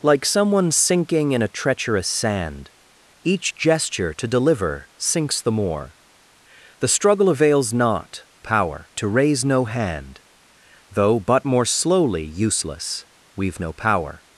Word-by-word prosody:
Like 145 -1 +3
someone 205 -4 +3
sinking 160 -2 +3
in 125 -3 +1
a 105 - +1
treacherous 110 -5 -2
sand, 85 - -3 0.5
Each 175 +1 0
gesture 160 -1 0
to 125 - -6
deliver 125 - 0
sinks 155 -4 0
the 120 - 0
more; 90 -9 -4 0.8
The - - -1
struggle 205 -1 +4
avails 145 -6 +3
not, 115 -7 -2
power - - -2
to - - -3
raise 135 +5 +2
no 130 -2 +2
hand, 90 - -7 0.7
Though 105 +3 +2
but 125 +7 +2
more 125 -3 +1
slowly 160 - +2
useless, 90 +6 -3 0.3
we've 95 -2 -5
no 80 -3 -6
power. - - -2
125 Hz, 130 wpm, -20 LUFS, 100-155 Hz, 0.8 s, struggle